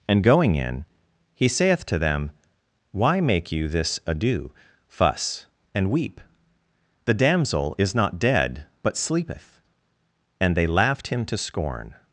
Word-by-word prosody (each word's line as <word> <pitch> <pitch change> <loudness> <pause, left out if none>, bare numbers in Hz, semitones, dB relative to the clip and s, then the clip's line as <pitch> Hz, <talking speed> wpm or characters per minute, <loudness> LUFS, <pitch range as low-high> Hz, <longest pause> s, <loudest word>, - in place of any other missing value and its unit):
And 100 -1 +4
going 125 - +6
in, 65 +1 -4 0.5
He 125 - +3
saith 180 +8 +2
to 85 - -1
them: 75 -2 -1 0.6
Why 165 - +2
make 85 - +1
you 80 -1 -2
this 80 +1 -1
ado 80 -2 -2 0.4
(fuss) - - 0 0.3
and 95 -1 0
weep? - - -2 0.9
The 115 - +4
damsel 130 - +1
is 100 +1 0
not 100 -6 0
dead, 65 -1 +1 0.2
but - - -1
sleepeth. 165 +1 -4 0.8
And 90 -2 +3
they 85 -1 +2
laughed 110 +12 +2
Him 120 -2 -2
to - - -4
scorn. 70 -5 -6
90 Hz, 140 wpm, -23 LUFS, 80-125 Hz, 0.9 s, going